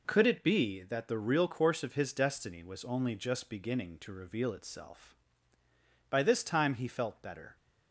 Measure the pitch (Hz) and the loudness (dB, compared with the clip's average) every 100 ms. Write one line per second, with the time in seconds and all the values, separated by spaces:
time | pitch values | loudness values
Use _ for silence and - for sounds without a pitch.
0 | - 202 240 - 160 208 113 95 92 117 | 4 4 4 4 2 4 2 -2 -6 -6
1 | - 113 107 147 175 - 160 156 127 143 | -2 -2 2 2 2 4 2 2 -4 -2
2 | 135 - 135 - 107 85 87 95 - 123 | -2 2 0 0 -10 -10 -12 -10 -4 0
3 | 127 104 123 127 - 107 101 123 87 82 | 0 -2 -2 -4 -4 -8 -2 -4 -4 -12
4 | - 95 87 110 123 95 - - 80 - | -12 -12 -8 -2 -2 -4 -12 -14 -14 -18
5 | - _ _ _ _ _ _ _ _ _ | -20 _ _ _ _ _ _ _ _ _
6 | _ 135 143 - - 165 143 117 123 - | _ 2 4 2 2 2 2 0 -4 -2
7 | 113 - 101 78 - - _ _ _ | -4 -4 -14 -12 -16 -20 _ _ _